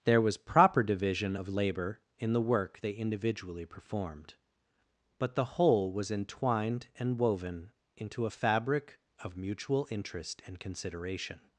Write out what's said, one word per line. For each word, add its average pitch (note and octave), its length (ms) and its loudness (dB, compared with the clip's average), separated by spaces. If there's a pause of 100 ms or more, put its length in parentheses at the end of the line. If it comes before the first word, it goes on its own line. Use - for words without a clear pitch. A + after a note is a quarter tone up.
There A#2 180 6
was A2 140 2
proper F3 460 6
division G2 540 0
of F#2 160 -6
labor G2 500 -2 (180)
in A2+ 140 -2
the A#2 80 4
work A2+ 420 0
they G#2 100 -2
individually G#2 720 -4
performed. E2 680 -8 (840)
But B2 160 -4
the B2+ 240 -2
whole A2 340 6
was G2+ 200 -4
entwined A2+ 720 -2 (140)
and B2 180 -2
woven F#2 540 -2 (240)
into A2+ 320 -6
a G#2+ 100 -4
fabric A#2+ 640 0 (240)
of F2+ 140 -10
mutual G#2 540 -4
interest F#2+ 560 -8
and F#2 120 -14
consideration. F2+ 880 -8 (120)